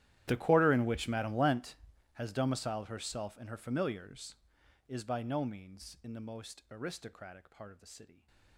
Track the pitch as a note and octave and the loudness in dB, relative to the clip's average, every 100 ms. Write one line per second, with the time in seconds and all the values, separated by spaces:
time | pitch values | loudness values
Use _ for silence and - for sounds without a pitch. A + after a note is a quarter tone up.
0 | _ _ - A#2+ - D#3+ D#3+ B2+ A#2 A#2 | _ _ -2 0 8 8 10 8 4 0
1 | - A2+ A2 A2 D3 B2 - - - - | 0 -2 0 4 4 4 -2 -18 -20 -20
2 | _ - A#2 G#2 C3 B2 A#2+ A2 G#2 A2 | _ -8 -4 0 0 0 -2 -4 -6 -8
3 | - A#2+ G#2 - G#2+ A2+ - C3+ F3+ G2+ | -6 -6 -6 -8 -12 -10 -4 0 0 -2
4 | - - - - _ _ _ _ _ B2+ | -10 -14 -16 -18 _ _ _ _ _ -8
5 | A2 A#2+ A#2 D3 B2+ G2+ F#2+ G2 - - | -2 -2 0 0 -2 -4 -12 -16 -16 -14
6 | A#2 A2+ A2 A2+ G#2+ - _ G#2+ D#3 F3 | -12 -10 -8 -10 -12 -16 _ -10 -8 -8
7 | A2 - F#2+ F#2 - - G#2 F2+ G2+ - | -14 -14 -16 -16 -20 -16 -16 -16 -20 -20
8 | - F2 _ _ _ | -20 -20 _ _ _